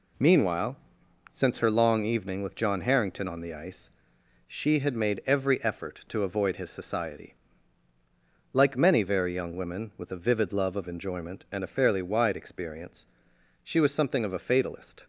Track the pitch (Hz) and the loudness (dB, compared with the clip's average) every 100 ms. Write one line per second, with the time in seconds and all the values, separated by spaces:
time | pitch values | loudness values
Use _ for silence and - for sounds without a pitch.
0 | _ _ 143 180 95 85 107 135 _ _ | _ _ 4 6 4 0 -2 -6 _ _
1 | _ _ - - 131 - 117 110 117 113 | _ _ -20 0 0 2 2 4 4 4
2 | 107 117 95 95 98 - 110 98 101 135 | 0 -2 -2 -4 -6 -2 -2 0 2 2
3 | 101 - 92 85 85 78 85 - - _ | 0 -4 -6 -6 -8 -8 -10 -14 -20 _
4 | _ _ _ _ _ - 151 151 139 120 | _ _ _ _ _ -4 0 2 0 0
5 | 107 101 - 139 135 135 113 - 76 - | 0 0 0 0 2 2 0 -4 -12 -12
6 | - 113 98 104 98 90 90 - - 92 | -6 -2 0 2 0 0 -8 -10 -6 -6
7 | 82 73 85 _ _ _ _ _ _ _ | -6 -10 -18 _ _ _ _ _ _ _
8 | _ _ _ _ _ 131 139 127 170 143 | _ _ _ _ _ 2 4 4 4 4
9 | 95 98 90 90 85 85 87 90 110 - | 2 2 0 -2 -4 -6 -6 -6 -8 -10
10 | 107 90 98 113 101 101 95 98 90 87 | -10 -4 0 2 2 0 0 -2 -6 -6
11 | 98 90 82 95 - 98 92 - 127 98 | -6 -6 -8 -12 -8 -6 -4 2 2 2
12 | 90 110 117 92 - - 85 78 87 - | 0 0 0 -2 -8 -8 -8 -8 -12 -16
13 | - _ _ _ _ _ - 165 147 - | -20 _ _ _ _ _ -2 2 2 2
14 | 143 131 107 95 - 131 98 - - - | 0 0 -2 -4 0 0 0 -8 -16 -20